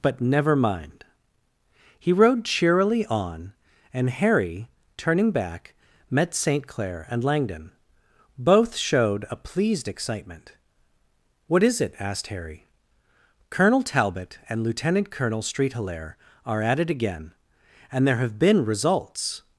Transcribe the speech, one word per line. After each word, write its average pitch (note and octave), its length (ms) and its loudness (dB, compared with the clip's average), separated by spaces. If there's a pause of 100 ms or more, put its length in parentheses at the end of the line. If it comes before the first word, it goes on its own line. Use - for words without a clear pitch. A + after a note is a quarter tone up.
But B2+ 180 0
never C#3+ 360 2
mind." F#2+ 500 -2 (920)
He - 120 0
rode A3+ 320 6
cheerily G3 600 2
on, F2+ 480 -4 (400)
and B2+ 160 0
Harry, A#2 600 0 (280)
turning F#3+ 340 0
back, F2+ 440 -6 (340)
met E3+ 240 0
Saint C#3+ 320 -2
Clair F2+ 440 -8
and A#2+ 140 -2
Langdon. A#2+ 480 -4 (640)
Both G3 380 4
showed G#2+ 540 0
a - 60 -8
pleased G3 520 -2
excitement. F#2 680 -10 (960)
"What F3+ 160 4
is A#3+ 180 2
it?" A2 180 -2
asked G2 280 -6
Harry. E2 400 -12 (840)
"Colonel A#3 320 4
Talbot G2 560 -2 (100)
and A2+ 160 -4
Lieutenant E3 460 -2
Colonel A2 320 -4
Street C#3 320 -2
Hilaire E2+ 420 -8 (300)
are G#2+ 160 -2
at B2 180 0
it E3 100 -2
again, F#2+ 440 -6 (580)
and C3 160 4
there B2 100 2
have A#2 200 -4
been F3+ 260 4
results!" A2 800 -2 (160)